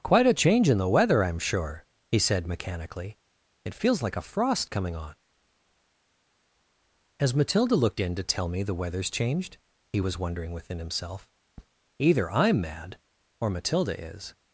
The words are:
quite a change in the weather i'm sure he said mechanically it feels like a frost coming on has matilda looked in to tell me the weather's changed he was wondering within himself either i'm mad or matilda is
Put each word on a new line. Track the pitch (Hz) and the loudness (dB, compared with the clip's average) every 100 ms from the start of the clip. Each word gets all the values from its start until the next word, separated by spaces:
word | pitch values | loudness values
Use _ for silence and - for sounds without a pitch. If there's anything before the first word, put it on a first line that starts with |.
quite | - 214 | 4 6
a | 254 | 6
change | 151 156 226 185 | 4 4 6 6
in | 104 | 4
the | 92 | 4
weather | 123 233 131 | 4 4 4
i'm | 92 85 | 2 -2
sure | - 98 78 78 _ _ _ | -2 -2 -2 -8 _ _ _
he | 110 | 0
said | - 98 85 | 2 0 -2
mechanically | 87 - 87 78 - 95 - _ _ _ _ | -6 -6 -8 -8 -10 -12 -14 _ _ _ _
it | 107 | -12
feels | - 240 214 | -2 0 0
like | 110 | -2
a | 90 | -4
frost | - - 254 220 - | -6 -2 0 -2 -2
coming | 104 92 | -4 -4
on | 82 78 - _ _ _ _ _ _ _ _ _ _ _ _ _ _ _ _ _ _ _ _ | -6 -10 -16 _ _ _ _ _ _ _ _ _ _ _ _ _ _ _ _ _ _ _ _
has | 139 | 0
matilda | 131 143 202 247 214 | 2 2 2 2 4
looked | 117 - | 2 2
in | 92 90 | -2 -2
to | |
tell | 92 - 87 | -4 -2 -2
me | 90 | -2
the | 101 | -2
weather's | 87 87 90 98 | -2 -4 -4 -6
changed | - 120 160 185 - _ _ _ | -4 -2 -2 -6 -14 _ _ _
he | 104 | -2
was | 95 90 | -2 -2
wondering | 90 85 82 | -4 -4 -8
within | 85 - 87 | -10 -8 -8
himself | 85 - 85 92 - _ _ - _ _ _ _ | -6 -8 -8 -12 -16 _ _ -20 _ _ _ _
either | 147 147 82 | 2 4 2
i'm | 104 208 120 | 2 4 2
mad | 80 78 87 - _ _ _ _ | 0 -8 -14 -16 _ _ _ _
or | 110 | -4
matilda | 90 - 170 143 - | -2 -2 -2 -2 -4
is | 82 92 - _ _ | -10 -14 -16 _ _